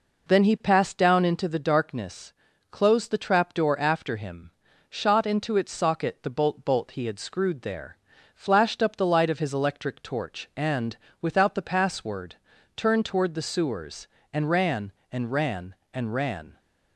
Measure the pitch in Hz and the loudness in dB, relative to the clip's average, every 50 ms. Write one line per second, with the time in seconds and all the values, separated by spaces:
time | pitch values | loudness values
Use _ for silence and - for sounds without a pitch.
0 | _ _ _ _ _ - 190 196 202 208 220 - - 202 196 185 196 - - - | _ _ _ _ _ 4 4 6 6 6 4 2 2 4 4 4 4 2 0 2
1 | 180 175 180 180 180 175 170 175 - 170 156 160 139 165 151 156 156 - - 123 | 4 6 6 6 4 2 2 0 -2 -4 -4 -2 0 2 2 2 2 0 -6 -8
2 | 101 90 - - - - _ _ _ _ _ _ _ _ - - 202 208 226 240 | -8 -8 -10 -16 -20 -20 _ _ _ _ _ _ _ _ -4 2 4 4 4 4
3 | - - - 208 - - 196 175 175 _ _ 175 160 147 143 131 143 151 160 - | 0 -4 -6 -6 0 2 2 2 2 _ _ 0 0 0 0 0 0 0 0 -2
4 | - - 117 104 107 95 85 85 85 85 _ _ _ _ _ _ _ _ - - | -4 -8 -8 -6 -8 -10 -12 -14 -16 -20 _ _ _ _ _ _ _ _ -14 -2
5 | - 214 208 214 - 208 208 208 - - 220 202 180 - - - 180 160 160 _ | 2 2 2 2 2 0 -2 -2 -2 0 0 0 0 -2 -4 -2 0 0 0 _
6 | - 123 - _ - 139 123 - 151 151 - - _ - 135 120 - - - 139 | -4 -6 -6 _ -10 -8 -2 0 0 0 0 -2 _ 0 0 0 0 -4 -8 -6
7 | 120 113 101 - - - - 180 190 190 165 127 - 110 95 80 67 65 - _ | -6 -6 -6 -8 -14 -10 -6 -2 -2 -2 -2 -4 -6 -8 -8 -8 -12 -16 -20 _
8 | _ _ _ _ _ _ _ _ - - 196 202 226 220 - - 226 214 - - | _ _ _ _ _ _ _ _ 0 2 4 4 4 2 0 -2 -2 -2 0 -2
9 | 196 180 170 165 165 160 160 - 156 139 135 139 139 143 - _ - 143 - - | 0 2 4 4 4 2 0 -2 -4 -4 -2 0 0 -2 -2 _ -8 -8 -8 -8
10 | - - 139 117 92 78 - - - _ _ 131 147 156 147 127 117 117 110 _ | -12 -8 -6 -6 -6 -6 -10 -16 -16 _ _ -4 -2 -2 -2 -2 -2 -4 -6 _
11 | _ - _ _ - 165 - 196 190 196 _ 196 - - 180 185 190 185 - - | _ -20 _ _ -6 0 2 2 2 2 _ -4 -6 -2 -2 0 0 -2 -4 -6
12 | - 113 104 95 90 85 - _ _ _ _ _ _ _ _ - - 220 226 226 | -8 -8 -8 -8 -10 -12 -16 _ _ _ _ _ _ _ _ -2 0 0 2 2
13 | 220 - - 185 185 180 151 160 151 - - 180 165 139 110 90 78 73 - - | 0 0 0 0 0 0 -2 -6 -8 -4 -2 -2 -2 -2 -2 -6 -8 -12 -14 -18
14 | - _ _ _ _ _ - 151 151 147 170 180 190 175 135 107 104 98 _ _ | -20 _ _ _ _ _ -4 -2 0 0 2 2 2 0 0 -2 -6 -8 _ _
15 | _ _ - 127 120 113 127 143 156 135 104 90 90 92 - _ _ _ - 131 | _ _ -6 -6 -4 -2 -2 -2 -2 -2 -4 -6 -8 -12 -18 _ _ _ -8 -6
16 | 123 110 110 127 143 135 101 82 78 78 73 _ _ _ _ _ _ _ _ | -6 -4 -2 -2 -2 -4 -4 -8 -10 -16 -20 _ _ _ _ _ _ _ _